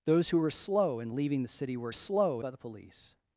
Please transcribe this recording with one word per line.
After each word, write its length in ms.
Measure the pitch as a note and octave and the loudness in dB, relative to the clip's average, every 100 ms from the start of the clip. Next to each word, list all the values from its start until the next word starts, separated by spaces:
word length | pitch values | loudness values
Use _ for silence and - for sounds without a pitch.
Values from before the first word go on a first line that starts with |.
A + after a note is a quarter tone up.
Those 240 | - E3 E3+ | 4 4 4
who 100 | E3+ | 2
were 100 | D#3 | 2
slow 500 | - - G3+ F#3 A#2 | -2 0 2 2 0
in 160 | A#2 | -4
leaving 280 | B2 C#3+ C#3 | -2 0 0
the 80 | A#2+ | -2
city 260 | - C3 B2 | -4 -6 -4
were 140 | A#2 | -6
slow 500 | - - G3+ F#3+ B2 | -6 0 2 2 0
by 100 | C3 | -6
the 60 | C3 | -8
police. 600 | A#2+ G#2 - - - _ _ | -12 -12 -16 -20 -20 _ _